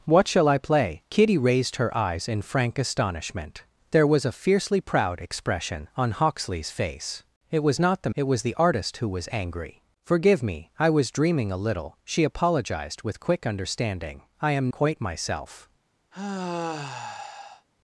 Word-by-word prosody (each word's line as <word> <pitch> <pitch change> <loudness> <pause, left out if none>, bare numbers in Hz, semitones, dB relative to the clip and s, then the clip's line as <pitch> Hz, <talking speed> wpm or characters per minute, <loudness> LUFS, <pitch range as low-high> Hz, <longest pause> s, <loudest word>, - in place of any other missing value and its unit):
"What 170 +6 +7
shall 180 -6 +5
I 140 -1 +6
play?" 135 - +1
Kitty 215 -3 +6
raised 125 -2 +2
her - - -1
eyes 85 - -1
in 110 -3 -2
frank 125 +4 -1
astonishment. 115 - -3 0.3
There 155 -2 +7
was 150 -2 +4
a 130 - +1
fiercely 195 - +2
proud 90 - 0
expression 75 +1 -5
on 125 -2 +1
Hawksley's 105 - -1
face. - - -5 0.3
It 160 -1 +1
was 150 0 +2
not 180 +2 +3
the - - -2
it 145 - -2
was 135 -3 +1
the 120 +1 -3
artist 170 +2 +2
who 115 - -2
was 90 -3 -6
angry. 85 -7 -7 0.2
"Forgive 175 +1 +4
me! 85 -8 -6
I 160 - +4
was 145 -7 +3
dreaming 140 - +1
a 90 - -4
little," 90 -6 -4
she 165 - +1
apologized 155 - -1
with - - -6
quick 175 0 -1
understanding. 95 - -4 0.2
"I 150 -1 +2
am 135 -3 +1
quite 150 +3 0
myself." 80 -4 -6
130 Hz, 160 wpm, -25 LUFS, 100-160 Hz, 0.3 s, What